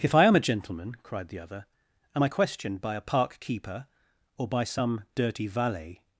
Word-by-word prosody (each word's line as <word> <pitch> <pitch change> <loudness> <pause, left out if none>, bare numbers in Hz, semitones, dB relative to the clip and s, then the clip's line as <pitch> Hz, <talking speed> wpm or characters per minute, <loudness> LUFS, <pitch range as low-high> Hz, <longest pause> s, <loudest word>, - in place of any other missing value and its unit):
'If 150 0 +3
I 160 - +11
am 220 - +9
a 175 - +9
gentleman?' 105 - -3
cried 100 -6 -8
the 95 - -10
other. 100 +4 -13 0.5
'Am 145 - +4
I 140 - +6
questioned 135 - -1
by 110 -1 -3
a 105 - -6
park 125 +3 0
keeper? 125 +3 -7 0.5
or - - -4
by 125 -2 0
some 120 -4 -2
dirty 115 -4 -1
valet?' 95 -6 -3
115 Hz, 195 wpm, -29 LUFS, 100-130 Hz, 0.5 s, I